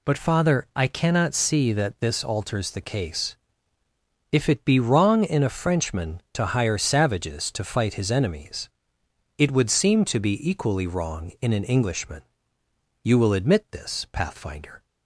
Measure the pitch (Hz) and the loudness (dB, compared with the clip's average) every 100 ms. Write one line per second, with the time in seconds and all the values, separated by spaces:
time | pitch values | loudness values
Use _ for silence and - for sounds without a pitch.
0 | - 139 - 165 160 131 - - 131 - | -2 -2 2 2 4 2 0 -2 -2 0
1 | 170 175 170 - - 151 123 104 101 - | 0 2 0 -2 0 2 2 0 -2 -2
2 | 117 113 123 107 104 101 95 98 - 107 | -2 -2 -4 -4 -4 -4 -4 -8 -8 -6
3 | 85 - - - _ _ _ _ _ _ | -6 -6 -8 -10 _ _ _ _ _ _
4 | _ _ _ 151 - 143 - 131 117 143 | _ _ _ 0 2 0 2 2 4 4
5 | 202 220 208 151 135 - 180 175 - 95 | 6 4 2 2 0 -2 -2 -2 -2 -4
6 | 82 85 _ - 101 123 113 104 - 139 | -6 -10 _ -6 -2 0 0 0 2 2
7 | 156 92 80 76 - - 101 127 107 - | 2 0 -6 -8 -8 -8 -4 -2 -2 -4
8 | 95 123 117 76 - - - _ _ _ | -2 0 0 -4 -12 -14 -14 _ _ _
9 | _ _ _ - 147 131 113 - 196 220 | _ _ _ 0 2 4 2 2 4 2
10 | 202 113 104 101 156 190 117 95 90 90 | 2 0 0 -2 -2 -2 -2 0 -2 -4
11 | 82 80 82 - 120 104 95 127 104 - | -4 -6 -10 -6 -2 0 2 2 2 -4
12 | - 76 _ _ _ _ _ _ _ _ | -10 -14 _ _ _ _ _ _ _ _
13 | 113 120 113 98 104 214 _ - - - | 2 4 4 2 4 2 _ -16 -10 -10
14 | - - 82 - 78 73 - - _ _ | -8 -4 -6 -6 -12 -12 -16 -20 _ _